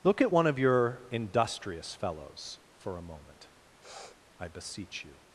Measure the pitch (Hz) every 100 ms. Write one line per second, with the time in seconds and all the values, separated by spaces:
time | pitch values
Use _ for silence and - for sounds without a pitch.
0 | 214 208 254 175 160 131 131 127 120 127
1 | - 117 107 117 110 - 101 82 - -
2 | 95 78 71 - - - _ - 104 90
3 | 85 78 73 - - - _ - - -
4 | - - _ - 87 90 - - 92 -
5 | 76 - _